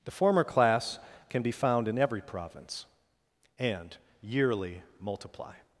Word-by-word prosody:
The - - -10
former 190 -2 +5
class 115 -4 +4 0.3
can 125 -2 -1
be 120 - +1
found 120 -1 +2
in 110 +4 -1
every 115 -7 +2
province, 85 -4 -10 0.7
and 95 -9 -3 0.3
yearly 105 -7 0 0.2
multiply. 100 +1 -9
115 Hz, 125 wpm, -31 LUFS, 100-125 Hz, 0.7 s, former